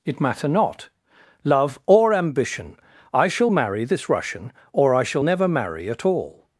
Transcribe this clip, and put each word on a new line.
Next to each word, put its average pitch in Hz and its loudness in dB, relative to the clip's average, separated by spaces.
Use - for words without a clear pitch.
It 151 -4
matter 135 -2
not. 165 -2
Love 143 2
or 220 6
ambition, 139 -2
I 135 4
shall 240 0
marry 113 0
this 143 -4
Russian 110 -4
or 135 4
I 127 2
shall 143 -2
never 185 0
marry 95 -4
at 117 -8
all." 143 -4